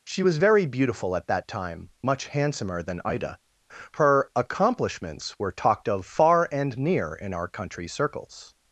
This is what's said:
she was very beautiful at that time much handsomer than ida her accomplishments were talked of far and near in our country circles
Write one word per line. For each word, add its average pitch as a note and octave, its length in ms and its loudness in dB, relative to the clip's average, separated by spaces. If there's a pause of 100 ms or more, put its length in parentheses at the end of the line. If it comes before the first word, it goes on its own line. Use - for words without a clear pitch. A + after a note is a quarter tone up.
she - 200 -4
was F3+ 160 4
very G3+ 300 6
beautiful A#2+ 500 0
at E2+ 100 -4
that F#2 220 -2
time F2 420 -8 (140)
much C3 240 0
handsomer A#2 560 -2
than F2 200 -6
ida - 360 -4 (540)
her C#3+ 420 4
accomplishments B2 1040 -2
were G2 100 -2
talked - 380 0
of G2 180 -2
far E3+ 460 4
and C#3 260 -2
near C3 380 0
in F#2+ 180 -8
our F2 140 -4
country F2 400 -8
circles - 680 -6 (180)